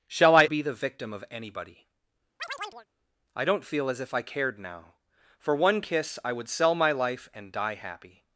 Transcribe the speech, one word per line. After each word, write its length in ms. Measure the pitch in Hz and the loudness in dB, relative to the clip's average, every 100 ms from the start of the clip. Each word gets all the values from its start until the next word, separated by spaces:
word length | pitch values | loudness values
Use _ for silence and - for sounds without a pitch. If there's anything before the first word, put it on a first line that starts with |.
| _ | _
Shall 280 | - 165 | 6 8
I 100 | 160 | 10
be 180 | 151 151 | 8 2
the 120 | 143 | -4
victim 380 | 113 135 - 117 | -4 -8 -6 -12
of 120 | 104 101 | -12 -12
anybody? 560 | 117 110 95 87 87 _ _ _ _ _ _ 640 539 415 240 220 _ _ _ _ - | -14 -12 -12 -12 -18 _ _ _ _ _ _ -12 -10 -10 -14 -20 _ _ _ _ -4
I 100 | 143 | -2
don't 200 | 196 131 | -2 -2
feel 240 | 147 135 | -4 -4
as 100 | 127 | -6
if 140 | 131 | -4
I 80 | 127 | -6
cared 380 | - 143 135 104 | -6 -4 -4 -6
now. 340 | 92 87 82 _ _ _ _ _ | -16 -16 -20 _ _ _ _ _
For 180 | - 147 | -2 4
one 260 | 180 214 | 4 2
kiss 380 | - 165 151 - | 0 -4 -2 -6
I 100 | 123 | -6
would 160 | 120 113 | -6 -6
sell 260 | - 131 170 | 0 2 4
my 160 | 156 | 2
life 380 | 139 123 123 - | 2 -2 -4 -12
and 180 | 110 101 | -18 -12
die 240 | 101 107 101 | -6 -6 -6
happy. 480 | 98 85 90 _ _ | -12 -14 -18 _ _